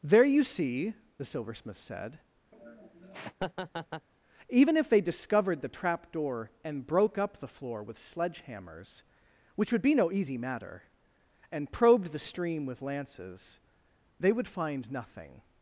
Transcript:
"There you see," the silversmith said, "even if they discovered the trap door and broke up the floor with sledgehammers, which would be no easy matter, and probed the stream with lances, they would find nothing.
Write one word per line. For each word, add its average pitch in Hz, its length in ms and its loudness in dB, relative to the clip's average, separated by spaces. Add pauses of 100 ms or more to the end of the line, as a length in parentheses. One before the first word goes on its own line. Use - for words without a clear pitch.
"There 208 220 8
you 285 180 6
see," 151 520 -2 (220)
the 139 80 -8
silversmith 110 520 -8
said, 107 420 -10 (2250)
"even 269 280 6
if 311 120 2
they 214 120 6
discovered 180 600 0
the 135 80 -6
trap - 440 -4
door 131 380 -4 (140)
and 147 220 -8
broke 202 320 2
up 202 180 -2
the 131 120 -12
floor 117 340 -8
with 110 160 -12
sledgehammers, 101 1040 -8 (540)
which 214 160 0
would 226 100 2
be 285 120 4
no 196 160 4
easy 160 280 -2
matter, 117 460 -8 (680)
and 147 200 -6
probed 233 400 6
the 151 60 -6
stream 165 460 -6
with 127 180 -8
lances, 135 800 -10 (580)
they 185 140 4
would 226 160 -2
find 143 420 -6
nothing. 85 520 -12 (200)